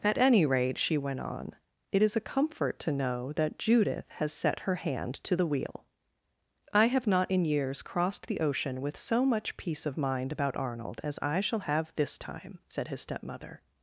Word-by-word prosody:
"At 210 +1 +3
any 245 -9 +7
rate," 130 -2 +2
she 160 - +3
went 140 -2 -3
on, - - -7 0.4
"it 195 - +3
is 215 0 +4
a 225 - +2
comfort 300 +7 -1
to 160 - -1
know 130 -2 -1
that 155 -1 -1
Judith 225 -2 +3
has 150 0 -1
set - - 0
her 185 - 0
hand 130 -5 -3
to 185 - +1
the 180 0 +2
wheel. 145 -4 -3 0.9
I 215 +2 +8
have 255 0 +1
not 185 -3 +3
in 185 -2 +3
years 140 -3 0
crossed 180 +3 -2
the - - -2
ocean 140 -4 0
with 145 +2 -3
so 235 +3 +1
much 220 -5 0
peace 160 -4 -5
of 145 -3 -3
mind 135 -2 -1
about 140 -3 -1
Arnold 120 -3 -5
as 150 -1 -4
I 150 +6 +1
shall 215 +1 0
have 155 -1 -1
this 150 -2 0
time," - - -10
said - - -4
his - - -6
stepmother. - - -9
155 Hz, 200 wpm, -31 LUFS, 140-205 Hz, 0.9 s, I